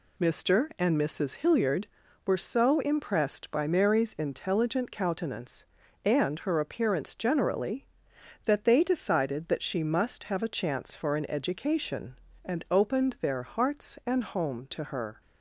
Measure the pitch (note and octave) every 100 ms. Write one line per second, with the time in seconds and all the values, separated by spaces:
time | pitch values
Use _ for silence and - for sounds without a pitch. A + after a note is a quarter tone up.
0 | _ _ E3+ E3 - F#3+ D#4 - F3+ D#3
1 | D3+ - C#3+ - E4+ D4 C3+ D3 G#3+ _
2 | _ _ - F#3 - A#3 B3 D#4 C#4+ D4+
3 | - F#3 C#3 - - D3+ D3 F3 G3+ G#3+
4 | A3+ - D3+ C3+ - G3+ A#3 C4 B3 -
5 | F#3 E3 D#3 A2 B2 - - _ _ _
6 | G3 C4+ D#3+ D3+ - E3 D3+ - A3+ F3+
7 | - - A3 D4+ D3+ F#2+ B2 C4+ - _
8 | _ - - - - G#3 - B3+ E4+ F4
9 | - D#3+ C3+ C#3 E3 E3 - E3+ D#3 E3
10 | A3+ - - F#3+ A3+ - E3+ C3+ - -
11 | D3+ D3+ D3+ D3 C3+ F3+ D4 D#4 - B2
12 | B2+ - - - - E3+ - F#3+ G#3 C4
13 | C4 - D3 C3 B2 - C4 C#4+ - -
14 | - B3+ G#3+ G3 D#3 A#2+ C3+ - D3 C3+
15 | A2 A2 _ _